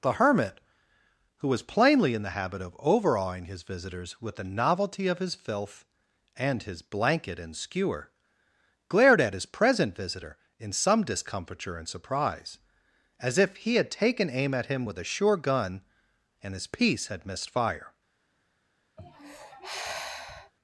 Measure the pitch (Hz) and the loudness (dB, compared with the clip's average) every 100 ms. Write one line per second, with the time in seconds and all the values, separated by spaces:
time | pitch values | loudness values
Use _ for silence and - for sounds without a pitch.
0 | 135 110 262 233 101 - _ _ _ _ | 0 4 6 6 2 -4 _ _ _ _
1 | _ _ _ _ 139 120 - - 180 294 | _ _ _ _ 0 0 0 4 6 6
2 | 151 113 101 98 92 95 92 - 147 226 | 4 0 -4 -4 -4 -6 -10 -2 2 4
3 | 190 113 92 90 87 95 - 92 92 90 | 4 2 0 -4 -8 -12 -8 -8 -8 -10
4 | 87 - 110 - 95 98 131 175 202 196 | -12 -10 -10 -8 -6 0 0 2 -2 -2
5 | 190 180 185 - - 104 101 - _ _ | -4 -2 -4 -6 -6 -4 -6 -10 _ _
6 | _ _ _ - 135 135 - 82 - 101 | _ _ _ -4 -2 -2 -4 -10 -8 0
7 | 120 160 - 85 82 78 - 180 190 80 | 2 2 -2 -10 -10 -12 -8 -2 -2 -4
8 | - _ _ _ _ _ _ _ _ 190 | -10 _ _ _ _ _ _ _ _ 6
9 | 269 220 117 95 - - 226 247 123 90 | 8 8 4 0 -8 2 4 4 0 -2
10 | 92 95 78 - _ _ 107 98 185 220 | -8 -8 -12 -18 _ _ -8 0 4 4
11 | 175 - - 101 85 87 98 85 80 87 | 2 -4 -4 -8 -8 -10 -8 -8 -10 -12
12 | - 135 135 80 - - _ _ _ _ | -6 -2 -2 -2 -14 -20 _ _ _ _
13 | _ _ 123 123 190 - 220 233 156 - | _ _ 0 4 2 2 0 2 2 2
14 | 220 240 180 127 139 131 117 135 117 95 | 0 2 -2 0 0 0 -2 -4 -4 -6
15 | 85 - 202 196 139 135 95 95 _ _ | -8 0 2 2 2 0 0 -6 _ _
16 | _ _ _ _ 98 95 - - 240 123 | _ _ _ _ -10 -10 -10 0 0 0
17 | - 92 - 92 - 123 113 80 - _ | -4 -8 -8 -10 -4 0 0 -2 -12 _
18 | _ _ _ _ _ _ _ _ _ - | _ _ _ _ _ _ _ _ _ -20
19 | - - 294 - - - 381 - - - | -20 -20 -20 -20 -20 -18 -12 -8 -8 -8
20 | - - - - - _ | -10 -12 -14 -18 -20 _